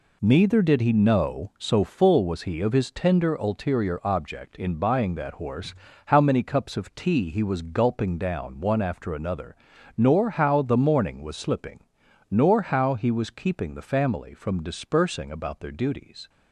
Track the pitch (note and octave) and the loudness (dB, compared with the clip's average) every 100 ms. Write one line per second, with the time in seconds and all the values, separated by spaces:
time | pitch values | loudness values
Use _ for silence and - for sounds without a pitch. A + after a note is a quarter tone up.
0 | _ _ G#2 C#3+ G3+ A#3 E3 C#3 A#2 A2 | _ _ 4 6 6 4 4 4 4 4
1 | G#2 G#2+ C#2+ B1+ G2 _ - A2 F#2 - | 4 4 2 -4 -12 _ 0 0 0 2
2 | F#3+ D#3 F2 E2 - D#2+ G#2+ C3 B2+ - | 4 4 2 -4 -6 -4 0 0 -2 -2
3 | F3 F3+ E3 D3+ G#2 G2+ - C3 G2 F2 | 2 2 0 -2 -4 -4 -2 0 0 -2
4 | G2+ F#2 D2+ B1 C2+ - F#2 D#2+ G2+ C3 | -2 -2 -4 -14 -16 -8 -6 -2 0 0
5 | G2+ D#2+ C#2 - D#2 C#2 - - - - | -2 -4 -8 -10 -10 -10 -12 -16 -20 -20
6 | - D3 D3 B2+ - C#3 - - F#2+ - | 4 4 6 2 2 -4 -2 -10 -10 -6
7 | F3+ D#3+ E2+ F2 G#2 F#2 E2 E2 A#2+ - | 0 0 0 -2 -2 -2 -4 0 0 0
8 | G2 E2+ F#2 D#2+ C2 C2 F#2+ A2 F#2 F2+ | -4 -2 -4 -6 -8 -6 -2 0 -2 -4
9 | - D2+ E2 E2+ - - _ - - - | -8 -6 -6 -6 -10 -20 _ -20 -12 0
10 | B2 E3+ A3+ E3+ D3 C#3+ C3 A#2+ C#3+ D3+ | 4 4 2 0 2 2 2 2 4 2
11 | F2+ C2 D2+ - - A#2+ - - _ _ | 0 -6 -12 -8 -4 -4 -6 -18 _ _
12 | _ _ _ G2+ D#3+ A3 F3+ C3 C3 B2+ | _ _ _ 2 4 2 0 0 0 0
13 | A#2+ A2+ A2+ - F#3 F3+ D#2+ C#2 - C3+ | -2 -2 -4 -4 -6 -4 -8 -8 -4 -2
14 | C#3 E2 - D2 - F#2 D#2+ - - D3+ | 0 -2 -8 -10 -6 -4 -6 -10 -2 0
15 | F3+ - C#2+ D#2 D2 - D2 D2 C3+ - | 0 -4 -10 -8 -8 -8 -12 -4 -4 -4
16 | - - - _ _ | -12 -20 -20 _ _